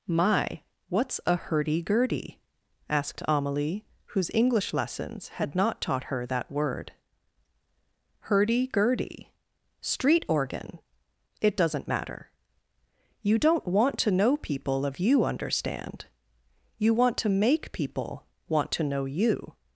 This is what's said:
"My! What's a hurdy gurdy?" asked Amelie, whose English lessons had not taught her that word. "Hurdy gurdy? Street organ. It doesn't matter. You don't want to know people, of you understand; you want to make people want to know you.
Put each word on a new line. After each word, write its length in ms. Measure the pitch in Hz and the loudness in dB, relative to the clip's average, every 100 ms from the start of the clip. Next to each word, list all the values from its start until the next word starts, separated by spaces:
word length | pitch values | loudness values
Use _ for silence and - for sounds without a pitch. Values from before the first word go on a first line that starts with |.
| - | 0
"My! 560 | 165 190 180 - - _ _ _ | 2 4 2 0 -6 _ _ _
What's 300 | 180 262 - - | -2 0 -2 0
a 80 | |
hurdy 480 | 175 - 156 151 160 | -2 0 -2 0 -2
gurdy?" 580 | 165 214 254 139 - - _ _ _ _ - | 0 0 2 -2 -6 -14 _ _ _ _ -4
asked 320 | 151 139 - - | -2 -2 -6 0
Amelie, 580 | 151 143 143 147 202 _ _ | 0 0 -2 -2 -4 _ _
whose 260 | _ 196 170 | _ -2 0
English 400 | - 247 233 - | 2 4 2 0
lessons 640 | 151 120 - 76 - - - | -2 -4 -4 -6 -8 -12 -6
had 160 | 151 | -2
not 260 | 175 214 - | 0 0 -2
taught 260 | - 131 | -2 -2
her 200 | - 127 | -2 -4
that 260 | 123 127 - | -2 -4 -2
word. 420 | 139 147 80 - - _ _ _ _ _ _ _ _ _ _ _ _ | -2 -2 -2 -8 -16 _ _ _ _ _ _ _ _ _ _ _ _
"Hurdy 440 | - 196 202 233 | 0 2 4 2
gurdy? 680 | 254 202 220 254 - - - _ _ _ _ _ | 0 2 2 0 -4 -8 -18 _ _ _ _ _
Street 460 | - - 262 339 - | -8 0 4 2 2
organ. 520 | 156 135 - - - _ _ _ _ _ _ | 0 0 -6 -8 -14 _ _ _ _ _ _
It 160 | 214 | 0
doesn't 320 | 202 165 151 - | 2 0 0 -2
matter. 440 | 117 - - - _ _ _ _ _ _ _ _ _ | -4 -4 -10 -14 _ _ _ _ _ _ _ _ _
You 160 | 202 220 | 0 4
don't 300 | 302 330 - | 4 2 2
want 320 | 185 254 - | 2 2 2
to 120 | 220 | 0
know 260 | 185 214 294 | 2 2 2
people, 500 | - 135 - 135 139 | -2 -4 -2 -2 -2
of 120 | 135 | 0
you 240 | 190 277 | 2 4
understand; 840 | 135 127 - - - 62 - - - _ _ _ _ _ _ _ | 2 -2 -4 -4 -4 -6 -8 -12 -16 _ _ _ _ _ _ _
you 160 | 214 | 2
want 200 | 226 247 240 | 4 2 2
to 100 | 214 | 0
make 420 | 190 220 311 - | 2 2 2 -2
people 540 | - 139 - 120 135 _ _ _ | -6 -4 -4 -6 -8 _ _ _
want 240 | 160 - | -2 0
to 120 | - | -2
know 220 | 147 139 | 0 0
you. 480 | 135 143 233 165 - - _ | -2 0 0 0 -4 -18 _